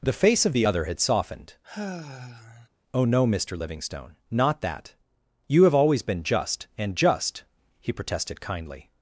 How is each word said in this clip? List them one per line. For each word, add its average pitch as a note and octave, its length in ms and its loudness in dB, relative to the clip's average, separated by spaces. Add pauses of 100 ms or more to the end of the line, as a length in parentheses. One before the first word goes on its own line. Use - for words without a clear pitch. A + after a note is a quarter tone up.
The - 180 -2
face A3 260 4
of D3 80 0
the A#2 120 4
other F2+ 200 2
had E2 160 -4
softened. - 540 -2 (1400)
"Oh, B2+ 100 2
no, B2 220 4
Mister F#2+ 320 -2
Livingstone, D#2 600 -10 (140)
not C3 320 0
that. - 320 -8 (540)
You D#3+ 160 6
have E3 100 6
always C#3+ 300 4
been F2+ 180 -2
just, - 460 -2 (100)
and, G2+ 180 -4
just;" - 460 0 (380)
he - 120 -4
protested - 480 -6
kindly. D#2+ 600 -10